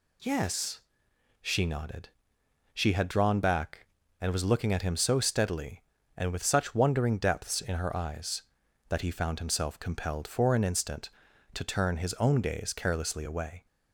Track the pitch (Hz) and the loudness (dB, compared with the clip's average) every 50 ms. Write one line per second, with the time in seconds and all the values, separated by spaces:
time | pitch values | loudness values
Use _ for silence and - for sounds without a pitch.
0 | _ _ _ _ - 254 277 262 113 90 - - - - - - _ _ _ _ | _ _ _ _ -2 0 0 2 2 0 -2 -4 -4 -6 -8 -12 _ _ _ _
1 | _ _ _ _ _ _ _ _ - - - - 92 82 78 73 78 78 - - | _ _ _ _ _ _ _ _ -6 -2 0 0 2 0 0 -4 -6 -8 -10 -12
2 | - - _ _ _ _ _ _ _ _ _ _ _ _ _ - - 110 90 98 | -14 -18 _ _ _ _ _ _ _ _ _ _ _ _ _ 4 4 4 6 6
3 | 98 92 - 104 101 104 104 101 95 92 90 80 78 - - - - _ _ _ | 2 2 4 4 4 6 4 4 4 4 4 2 0 -4 -10 -20 -20 _ _ _
4 | _ _ _ _ 90 92 90 92 90 95 120 - - 107 98 87 92 90 85 87 | _ _ _ _ -2 0 0 0 2 2 2 2 4 0 0 2 0 0 0 0
5 | - - 127 135 120 - - - 107 - 90 78 71 67 - - _ _ _ _ | 2 2 2 2 2 0 2 2 0 0 0 -6 -6 -10 -12 -16 _ _ _ _
6 | _ _ _ - 92 90 87 87 - - - 143 - - - 113 127 143 139 135 | _ _ _ -4 -2 -2 -2 -2 0 2 2 2 0 0 2 2 2 4 4 2
7 | 120 120 113 95 - 98 87 - - - - - - - 92 85 90 90 - 90 | 2 2 0 2 2 0 0 0 -4 -6 -6 -6 -4 -4 -4 -2 -2 -2 -2 -2
8 | 85 78 76 78 85 - - - - _ _ _ _ _ _ _ _ _ - 85 | -4 -6 -8 -8 -8 -8 -8 -8 -10 _ _ _ _ _ _ _ _ _ -2 -2
9 | - 87 - - 87 82 82 - - 78 - - 80 73 - - - 90 85 - | -2 -4 -2 -2 -2 -4 -2 -4 -2 -4 -2 -2 -2 -4 -6 -6 -6 -6 -4 -4
10 | - 80 76 78 76 - - - 120 127 127 117 104 92 87 - - - 76 - | -4 -4 -4 -4 -8 -6 0 2 2 4 4 4 2 2 0 -2 -2 -4 -8 -10
11 | - - _ _ _ _ _ _ _ _ - - 87 - - 101 95 90 87 80 | -10 -16 _ _ _ _ _ _ _ _ -10 -8 -8 -4 0 0 2 2 2 0
12 | 90 87 - - 107 131 147 131 90 80 78 - - - - - - 92 85 82 | -2 -4 0 2 2 4 4 2 2 0 -4 -4 -6 -8 -8 -2 -2 0 0 0
13 | 82 - - - 76 76 78 85 82 76 85 90 _ _ _ _ _ _ | -2 -4 -4 -6 -6 -4 -4 -6 -6 -6 -10 -16 _ _ _ _ _ _